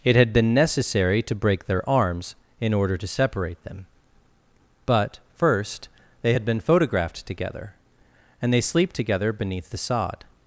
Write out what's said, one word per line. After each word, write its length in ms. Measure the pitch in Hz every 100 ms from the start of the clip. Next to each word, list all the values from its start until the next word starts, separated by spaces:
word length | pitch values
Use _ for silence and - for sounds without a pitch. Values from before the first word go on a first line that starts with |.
It 120 | 127
had 180 | 120 117
been 200 | 113 113
necessary 680 | 123 156 - - 104 92 107
to 140 | - 104
break 300 | 107 98 -
their 220 | 92 -
arms 480 | 135 95 87 - - _ _
in 140 | 113
order 220 | 104 98 92
to 120 | 101
separate 560 | - 135 98 87 87
them. 220 | - 95 92 _ _ _ _ _ _ _ _ _ -
But, 320 | 117 104 - _ -
first, 520 | 165 104 104 - - _ _ _
they 120 | 120
had 120 | 120
been 160 | 107 113
photographed 680 | - 175 - 95 85 - -
together; 480 | 92 92 - 101 _ _ _ _ _ _ _
and 140 | 120
they 60 | 123
sleep 320 | - 165 185
together 400 | - 113 95 107
beneath 380 | 107 98 92 -
the 80 | -
sod. 460 | - 120 92 - - _